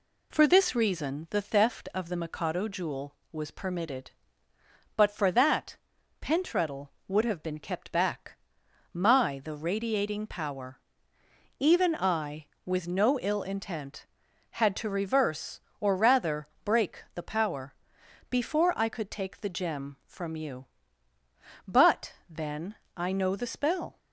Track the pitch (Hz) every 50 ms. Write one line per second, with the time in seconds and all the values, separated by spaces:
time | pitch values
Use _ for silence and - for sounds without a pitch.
0 | _ _ _ _ _ _ - - 302 269 330 381 392 - - 240 226 208 185 156
1 | 151 135 135 147 160 _ - 208 196 - - 208 208 240 - - - - - 190
2 | 175 165 175 175 170 165 - - 175 160 160 180 208 220 190 - 180 156 139 135
3 | 139 143 _ _ _ _ - 156 151 151 _ - - 190 180 175 170 160 135 131
4 | 131 - _ _ _ _ _ _ _ _ _ _ _ _ _ _ _ _ _ -
5 | 208 202 - - 208 185 175 226 277 311 247 160 - - - _ _ _ _ _
6 | _ _ _ _ - - 311 359 359 - - 208 165 147 139 135 143 - _ _
7 | _ - 190 202 233 233 196 151 - 160 147 156 - - 190 - _ - - 170
8 | 185 170 117 - _ - - _ _ _ _ _ _ _ _ _ _ _ - 170
9 | 185 208 254 269 220 147 139 139 139 156 151 147 151 170 196 220 233 226 220 202
10 | 202 208 208 208 214 - - - 160 147 139 135 127 127 127 _ _ _ _ _
11 | _ _ _ _ _ _ _ _ _ _ _ _ 262 302 339 339 370 349 320 -
12 | 180 190 175 160 151 147 147 156 - _ _ _ _ 180 185 185 170 170 180 190
13 | 208 240 294 262 - 202 208 208 - 185 196 196 - - 185 156 139 143 - -
14 | - _ _ _ _ _ _ _ _ _ - - 226 208 190 - - 214 196 196
15 | 202 190 247 277 247 165 156 - - - - - _ _ _ _ 214 202 190 185
16 | 214 233 262 254 185 165 151 151 147 _ _ _ _ 208 214 233 208 - - -
17 | - _ _ 175 175 - - 220 220 202 156 135 131 139 _ _ _ _ _ _
18 | - - - - - _ - 247 233 - - 302 339 359 - - 226 226 - -
19 | 214 202 - - 190 190 - - - 196 170 - 185 170 151 139 139 143 143 _
20 | _ _ - - 180 160 160 156 156 147 127 127 127 _ _ _ _ _ _ _
21 | _ _ _ _ _ _ _ _ _ - - - _ - 175 240 311 349 - -
22 | - - - _ _ _ 160 156 156 151 147 151 165 196 220 _ _ _ _ -
23 | 175 185 190 196 190 185 190 196 240 233 - - - 302 370 359 208 139 - _
24 | _ _